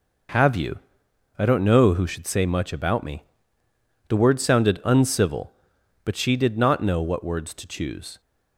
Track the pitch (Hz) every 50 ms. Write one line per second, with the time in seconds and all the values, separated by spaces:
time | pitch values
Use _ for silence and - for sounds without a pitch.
0 | _ _ _ _ _ - - 117 135 143 120 95 71 58 - - _ _ _ _
1 | _ _ _ _ _ _ _ - 104 113 127 92 95 104 113 127 127 101 87 92
2 | 92 87 - - 85 - - 101 92 90 90 90 90 - - 76 82 82 107 -
3 | - 76 73 - _ _ _ _ _ _ _ _ _ _ _ _ _ _ _ _
4 | _ _ 113 104 113 127 135 135 - - 131 117 113 107 95 - - 113 127 135
5 | 131 127 - - 101 82 71 57 50 - _ _ _ _ _ _ _ _ _ _
6 | _ - 101 - - 127 127 123 131 120 107 110 120 131 147 - - 101 90 82
7 | 85 82 87 - - 87 85 82 80 - - - - - - - 85 67 52 50
8 | - - - _ _ _ _ _ _ _ _